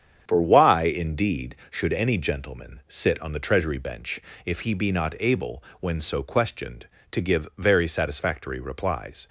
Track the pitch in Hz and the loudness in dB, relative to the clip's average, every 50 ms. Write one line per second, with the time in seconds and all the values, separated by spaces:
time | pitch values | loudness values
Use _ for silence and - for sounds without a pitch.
0 | _ _ _ _ _ - 90 87 85 80 107 139 160 143 95 82 82 85 73 85 | _ _ _ _ _ 2 2 2 6 8 8 8 10 8 6 4 2 0 0 0
1 | 82 80 78 71 104 104 85 65 64 64 - _ - - - - - 82 85 85 | -2 -2 0 0 0 0 0 -2 -4 -10 -12 _ -20 -12 -6 -4 -2 -2 0 0
2 | 110 127 120 90 73 - 76 69 67 71 65 62 67 - 69 71 _ _ - - | 0 0 0 0 0 -2 -4 -4 -6 -12 -12 -14 -14 -16 -18 -20 _ _ -2 2
3 | - 92 82 - 80 80 76 73 - - 110 95 78 78 73 69 65 67 62 55 | 2 2 2 0 -4 -6 -6 -6 0 2 2 2 2 0 -4 -4 -6 -8 -10 -8
4 | - - - - _ - - - - 90 85 - - 117 107 90 104 101 95 87 | -10 -10 -10 -10 _ -18 -20 -10 -6 -6 -6 -4 -2 -4 -2 0 0 0 2 2
5 | 80 80 - - 104 120 127 87 69 60 60 64 - - - - - 87 82 80 | 0 -2 -4 -2 0 0 0 0 -2 -6 -8 -10 -14 -20 -14 -6 -4 -4 -2 -2
6 | 80 - - 69 69 - - 123 117 110 - - 62 60 58 58 - _ _ _ | -2 -2 -2 -2 -4 0 0 0 0 0 -4 -10 -12 -12 -12 -16 -18 _ _ _
7 | _ _ - 113 87 92 90 80 78 - _ - 98 104 101 90 85 80 - - | _ _ -4 -2 2 2 2 2 0 -4 _ 0 4 4 4 4 4 2 0 -2
8 | 80 76 73 - - 90 78 - - 65 65 64 64 65 65 - - 95 80 60 | -2 -2 -2 -2 -2 -2 -4 -4 -8 -8 -8 -8 -8 -10 -8 -4 -2 -2 -2 -4
9 | 50 50 - - - _ | -8 -14 -14 -16 -16 _